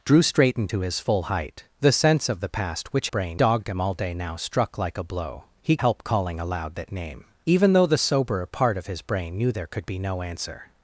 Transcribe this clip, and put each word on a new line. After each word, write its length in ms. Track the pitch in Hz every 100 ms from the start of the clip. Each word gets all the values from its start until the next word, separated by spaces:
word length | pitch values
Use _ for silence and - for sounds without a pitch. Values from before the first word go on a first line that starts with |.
Drew 180 | - 151
straightened 500 | 165 - 131 123 101
to 120 | 104
his 200 | 92 -
full 240 | - 104
height. 400 | 85 92 73 - - _
The 120 | 143
sense 360 | 131 156 156 -
of 120 | 92
the 80 | 95
past 440 | - 92 82 -
which 160 | 135 -
brain 340 | 107 90 85
dogged 320 | 120 117 107
him 120 | 92
all 140 | 95
day 180 | 87 95
now 240 | 87 85 82
struck 420 | - - 110 -
like 180 | 90 -
a 60 |
blow. 420 | 85 90 80 - - _
He 160 | - 160
help 280 | 123 -
calling 340 | - 110 90 82
aloud 380 | 85 90 80 82
that 160 | -
name, 320 | 95 82 69 - _
even 280 | - 180 196
though 140 | 185 175
the 120 | 151
soberer 480 | - 139 127 98 90
part 300 | - 123 95
of 100 | 85
his 160 | 87
brain 340 | - 98 85 92
knew 140 | 123
there 160 | 110 82
could 180 | -
be 140 | 90 92
no 240 | 95 92
answer. 480 | 90 82 - - - _